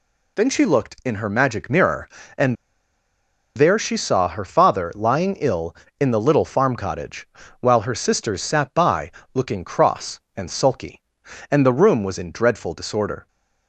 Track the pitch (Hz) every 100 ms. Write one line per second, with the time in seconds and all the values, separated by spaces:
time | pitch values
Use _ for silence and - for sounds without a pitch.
0 | _ _ _ - 254 - 269 127 - -
1 | 131 101 107 107 135 107 - 151 120 69
2 | - - - - 135 117 _ _ _ _
3 | _ _ _ _ _ 110 156 220 - 220
4 | - 104 90 104 95 - 180 104 85 104
5 | 110 139 190 190 135 87 82 - _ _
6 | 139 110 120 143 95 135 131 120 95 76
7 | 69 - - - - _ 123 120 117 117
8 | - 220 - 92 - 151 143 - 170 85
9 | 76 - _ 127 123 101 85 - 147 -
10 | - - _ - 90 - 135 127 - -
11 | _ _ - - - 147 131 127 214 139
12 | 98 92 87 - 117 107 92 80 - 107
13 | 101 - _ _ _ _